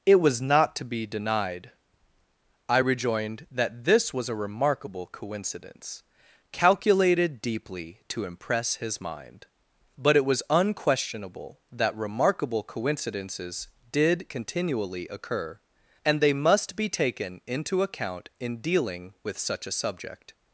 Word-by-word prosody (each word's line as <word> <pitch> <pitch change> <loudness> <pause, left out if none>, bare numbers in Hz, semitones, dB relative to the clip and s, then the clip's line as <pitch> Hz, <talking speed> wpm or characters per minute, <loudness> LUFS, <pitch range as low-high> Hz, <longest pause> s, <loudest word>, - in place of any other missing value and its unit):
It 195 - +10
was 150 -9 +4
not 145 +4 +5
to - - -5
be 120 -2 -4
denied, 105 -4 -3 1.0
I - - +5
rejoined, 115 -4 0
that 120 -2 -2
this 230 - +5
was 125 -2 -3
a 115 - -3
remarkable 105 -3 -2
coincidence, 105 -2 -9 0.5
calculated 180 - +5
deeply 95 -6 -7
to 115 - -3
impress 115 +6 -1
his 110 -2 -5
mind. - - -11 0.5
But 150 +1 +5
it 145 - +7
was 135 -1 +1
unquestionable 140 - 0
that - - 0
remarkable 115 - 0
coincidences 100 -9 -4 0.2
did 165 +5 +2
continually 115 - -4
occur, - - -6 0.5
and 150 0 +3
they 145 -1 +6
must 160 +9 +3
be 215 0 0
taken 95 - -2
into 155 +9 -1
account 95 - -4
in 120 -2 -6
dealing 95 - -1
with - - -7
such - - -3
a - - -8
subject. - - -5
120 Hz, 125 wpm, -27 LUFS, 105-150 Hz, 1.0 s, It